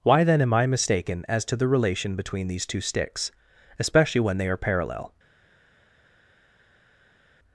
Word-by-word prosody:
Why 155 Hz, -, +6 dB
then 165 Hz, -3 st, +4 dB
am 125 Hz, -4 st, +2 dB
I 115 Hz, +2 st, +4 dB
mistaken 90 Hz, -9 st, 0 dB
as 115 Hz, -1 st, -1 dB
to 130 Hz, -, -2 dB
the 130 Hz, +1 st, 0 dB
relation 105 Hz, -7 st, 0 dB
between 95 Hz, -1 st, -6 dB
these 90 Hz, 0 st, -4 dB
two -, -, -5 dB
sticks, -, -, -3 dB, 0.5 s
especially 155 Hz, -6 st, +4 dB
when 100 Hz, -4 st, -1 dB
they 95 Hz, -1 st, -2 dB
are 95 Hz, 0 st, -1 dB
parallel? -, -, -4 dB
110 Hz, 145 wpm, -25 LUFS, 95-130 Hz, 0.5 s, Why